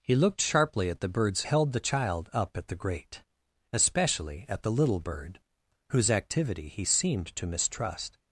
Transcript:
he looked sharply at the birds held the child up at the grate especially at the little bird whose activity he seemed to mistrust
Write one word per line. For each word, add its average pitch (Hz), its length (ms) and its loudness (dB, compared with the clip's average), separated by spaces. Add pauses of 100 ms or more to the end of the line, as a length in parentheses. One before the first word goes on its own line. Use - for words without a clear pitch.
he 127 120 4
looked 185 260 4
sharply 131 480 2
at 85 120 -4
the 98 80 0
birds 104 340 0
held 151 300 2
the 120 80 0
child 98 520 -2
up 110 240 -2
at 90 120 -8
the - 80 -6
grate - 480 -6 (480)
especially 110 760 -2
at 98 140 -6
the 110 100 0
little 120 280 2
bird 82 400 -10 (500)
whose 117 200 2
activity 101 580 -2
he 95 160 -6
seemed 107 520 0
to - 100 -6
mistrust - 720 -4 (140)